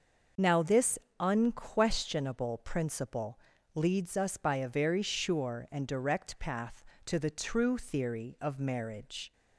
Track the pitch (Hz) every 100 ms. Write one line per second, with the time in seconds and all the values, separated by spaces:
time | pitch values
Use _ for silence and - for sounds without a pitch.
0 | _ _ _ - 190 170 160 220 - -
1 | _ _ 180 214 233 - - - 220 -
2 | - 160 135 123 120 117 - 180 160 -
3 | 131 123 110 - _ _ _ 160 170 190
4 | 175 196 190 - 156 135 131 147 156 180
5 | 202 - - 165 127 120 - 143 135 131
6 | 135 151 - - 170 123 147 - - -
7 | - 170 151 - - 226 240 247 - 143
8 | 123 113 117 - 147 135 135 127 113 107
9 | - - - _ _